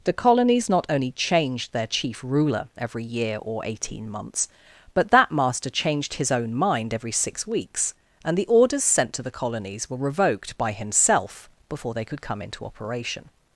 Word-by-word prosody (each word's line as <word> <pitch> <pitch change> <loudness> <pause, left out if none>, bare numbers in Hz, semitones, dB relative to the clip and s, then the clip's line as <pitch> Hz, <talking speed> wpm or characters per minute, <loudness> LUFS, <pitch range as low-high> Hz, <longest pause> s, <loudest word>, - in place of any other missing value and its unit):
The 180 - +1
colonies 245 +2 +4
not 180 -4 +2
only 135 -4 0
changed 130 -7 0
their 115 -2 -2
chief 120 +3 -3
ruler 140 0 0
every 115 -1 -7
year 115 -2 -3
or 110 0 -7
eighteen 110 0 -7
months, 105 0 -3 0.5
but - - +2
that 255 +1 +8
master 135 -2 0
changed 145 +2 -1
his 140 -2 -1
own 115 -2 -1
mind 115 -4 0
every 115 0 -5
six - - 0
weeks, - - -2 0.3
and 160 +1 0
the 200 0 0
orders 255 +4 +5
sent - - +4
to 130 - -5
the 130 - -8
colonies 110 -3 -6
were 135 +2 -3
revoked 150 - 0
by 115 -2 -1
himself 105 -1 +3 0.2
before 140 -6 -7
they 115 -1 -5
could 145 +3 -10
come 105 - -7
into - - -11
operation. 120 +2 -7
125 Hz, 175 wpm, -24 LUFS, 115-155 Hz, 0.5 s, that